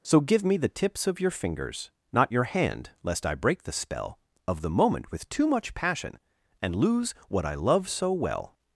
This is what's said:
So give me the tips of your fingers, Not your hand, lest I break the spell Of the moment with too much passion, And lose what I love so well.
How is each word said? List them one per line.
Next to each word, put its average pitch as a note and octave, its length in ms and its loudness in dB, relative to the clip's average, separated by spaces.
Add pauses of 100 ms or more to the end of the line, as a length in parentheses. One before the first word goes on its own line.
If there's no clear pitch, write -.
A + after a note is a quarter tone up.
So - 160 6
give G3+ 240 4
me F#3+ 140 4
the C#3 120 0
tips - 360 -2
of F#3 140 -2
your F#3 120 0
fingers, C2+ 600 -6 (220)
Not A#2+ 180 4
your B2 120 2
hand, A#2 460 -2 (140)
lest F2 220 -2
I D2+ 100 0
break C3 280 0
the - 80 -8
spell - 460 -8 (300)
Of E2+ 140 -4
the E2 80 -2
moment F2+ 420 0
with - 180 -10
too - 160 0
much C#4 300 -2
passion, - 420 -6 (420)
And F2 160 -2
lose A#3 380 2 (160)
what F#2 160 0
I D2 80 -2
love C#3 340 2
so F#3 240 -2
well. D#2 460 -4 (180)